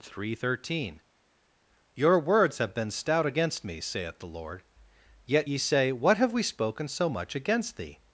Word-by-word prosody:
Three 105 +3 -7
thirteen 125 - -4 0.9
Your 170 +7 +5
words 190 -1 +4
have 120 -3 -2
been 110 -2 -4
stout 160 +9 +1
against 160 +2 -1
me, 80 -1 -9
saith 85 -3 -6
the 90 - -13
LORD. 85 +2 -12 0.6
Yet 145 +2 +2
ye 140 -1 -2
say, 135 -1 +3
What 170 - +4
have 255 +1 +2
we 240 -3 +1
spoken 110 - -3
so 170 +5 -1
much 155 - -6
against 215 - -1
thee? 75 -4 -12
140 Hz, 170 wpm, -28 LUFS, 110-165 Hz, 0.9 s, Your